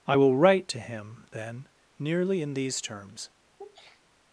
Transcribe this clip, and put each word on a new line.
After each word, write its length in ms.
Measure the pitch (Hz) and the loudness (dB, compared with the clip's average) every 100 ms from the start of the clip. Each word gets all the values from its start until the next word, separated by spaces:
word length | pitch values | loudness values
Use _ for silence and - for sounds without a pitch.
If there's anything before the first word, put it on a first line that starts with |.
| - | 2
I 100 | |
will 220 | 139 139 131 | 4 6 6
write 320 | 180 190 185 | 6 4 0
to 120 | 120 | -10
him, 460 | 107 113 104 117 - | -10 -12 -12 -18 -14
then, 380 | 113 110 120 139 _ _ - | -12 -10 -12 -16 _ _ -8
nearly 420 | 143 175 180 190 | -2 0 0 0
in 120 | 147 | -2
these 280 | 135 131 127 | -2 -4 -4
terms." 500 | - 104 98 113 - _ _ _ 415 - - _ _ _ _ | -8 -12 -14 -18 -18 _ _ _ -20 -20 -20 _ _ _ _